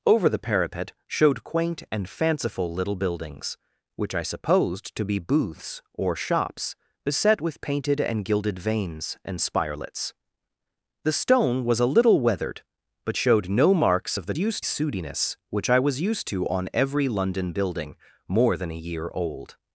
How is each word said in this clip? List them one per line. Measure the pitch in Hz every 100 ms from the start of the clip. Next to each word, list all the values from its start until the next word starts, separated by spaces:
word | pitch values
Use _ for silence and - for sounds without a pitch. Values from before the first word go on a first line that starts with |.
Over | - 220 175
the | 107
parapet | - 101 85 87 95 _
showed | _ - 156 139
quaint | - 165 170 170 -
and | 107 92
fanciful | - 160 156 113 - 87
little | 82 92
buildings, | 98 92 85 78 71 - - _ _ _
which | - 101
I | 90
supposed | 82 87 - 185 113 92 -
to | -
be | 101 101
booths | 87 147 104 78 - - _
or | - 95
shops, | 85 - 170 104 - - - _ _
beset | - 143 208 214
with | 165 -
painted | - 143 139 143
and | 135 110
gilded | 95 107 104 90
vanes | 101 110 92 78 - -
and | - 90
spirelets. | - - 78 73 69 - - _ _ _ _ _ _ _ _ _
The | 156
stone | - - 254 151 127
was | 120 113
a | 123
little | 175 240 180
weathered, | 117 95 67 - _ _ _ _
but | - 107
showed | 127 110 90
no | 104 160
marks | 190 110 92 - -
of | 85
the | 104
used | 208 -
sootiness | - - 151 104 78 - - - _
which | 104 -
I | 127
was | 143 131
used | 190 226 -
to | 95 90
on | 92 92
every | 110 135 143 139
London | 101 95 92 90
building | 90 95 85 73 - - _ -
more | 98 120 85
than | 87
a | 82
year | 82 80 80
old. | - 85 69 67 - _